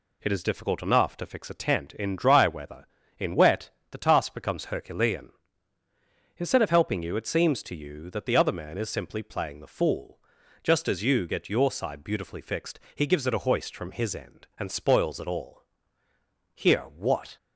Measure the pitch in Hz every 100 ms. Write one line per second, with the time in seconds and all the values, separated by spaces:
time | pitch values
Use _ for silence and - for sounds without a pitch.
0 | _ _ 107 98 - - - 90 90 123
1 | 92 - 90 92 - - - 131 - -
2 | 101 92 131 139 92 78 71 65 - _
3 | _ _ 90 98 170 95 - _ _ -
4 | 156 151 - - 104 90 - 92 - 90
5 | 117 82 - _ _ _ _ _ _ _
6 | _ _ _ _ 170 254 - 170 165 92
7 | 85 101 - 165 170 135 - 82 73 73
8 | 85 107 - 120 165 92 76 85 110 -
9 | 104 107 - 98 80 73 76 - 170 80
10 | 62 - _ _ _ _ - 160 - 90
11 | 110 131 87 90 - 107 135 - 80 73
12 | 73 104 - 85 - 87 - - - -
13 | 147 165 127 107 131 98 - - 90 -
14 | 113 87 67 - - _ 101 - - 123
15 | 82 78 82 87 67 - _ _ _ _
16 | _ _ _ _ _ _ 180 117 76 73
17 | 104 127 - - _